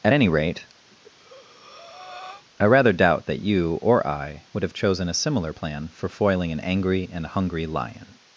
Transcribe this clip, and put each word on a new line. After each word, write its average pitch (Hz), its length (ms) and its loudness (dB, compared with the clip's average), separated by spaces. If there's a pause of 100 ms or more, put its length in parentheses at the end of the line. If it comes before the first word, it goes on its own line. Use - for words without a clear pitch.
At 107 100 6
any 139 160 4
rate, 78 380 0 (1900)
I 101 60 4
rather 123 260 6
doubt 87 360 2
that 78 120 -4
you 87 420 0
or 113 240 2
I 73 460 -6
would 101 100 -6
have 92 120 -6
chosen 92 340 -2
a 85 60 -4
similar 90 400 -2
plan 76 400 -8
for - 160 -8
foiling 92 440 0
an 76 80 -4
angry 92 540 -2
and 85 140 -8
hungry 85 400 -2
lion. 69 520 -8 (180)